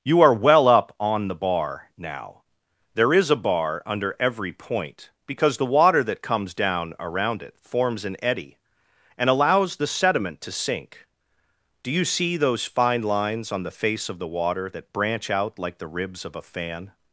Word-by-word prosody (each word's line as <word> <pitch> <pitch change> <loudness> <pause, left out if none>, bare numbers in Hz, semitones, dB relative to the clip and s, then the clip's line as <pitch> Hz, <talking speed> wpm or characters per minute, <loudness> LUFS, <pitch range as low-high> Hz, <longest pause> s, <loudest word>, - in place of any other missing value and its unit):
You 165 +5 +4
are - - +10
well 145 +5 +7
up 120 - +6
on 105 -1 -1
the 95 - -5
bar, 90 +1 -3
now; - - -11 0.5
there 115 - +4
is 190 -5 +5
a 150 - +6
bar 80 - -2
under 100 -2 -4
every 115 -8 -1
point, - - -8 0.2
because 140 -1 +1
the 135 - 0
water 145 +8 +6
that - - -6
comes 100 -7 -3
down 85 -3 -2
around 100 +5 -3
it - - -16
forms 120 -4 -2
an 95 -2 -7
eddy 95 - -3 0.6
and 125 +1 +1
allows 175 +8 +4
the 145 - -2
sediment 105 - 0
to - - -10
sink. - - -5 0.8
Do 125 - -5
you 180 +5 +1
see 175 0 0
those 130 - 0
fine 120 -1 +1
lines 105 +2 -2
on 100 -2 -4
the 90 - -7
face 110 0 -3
of - - -8
the - - -7
water 90 +3 -4
that - - -14
branch 105 +2 -2
out 100 +1 -2
like 90 -1 -7
the 80 - -10
ribs 90 +2 -7
of - - -11
a - - -10
fan. 85 +2 -9
105 Hz, 185 wpm, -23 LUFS, 95-130 Hz, 0.8 s, are